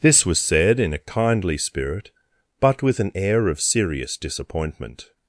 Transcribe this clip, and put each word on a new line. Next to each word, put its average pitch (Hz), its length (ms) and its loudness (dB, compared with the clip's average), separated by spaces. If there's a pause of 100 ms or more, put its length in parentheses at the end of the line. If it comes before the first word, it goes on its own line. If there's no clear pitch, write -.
This 151 240 6
was 87 140 0
said 92 400 2
in 85 140 0
a - 140 -10
kindly 110 520 0
spirit, 71 500 -6 (500)
but 135 220 2
with - 180 0
an 101 140 -2
air 101 360 0
of 76 100 -4
serious 78 560 -2
disappointment. - 960 -8 (200)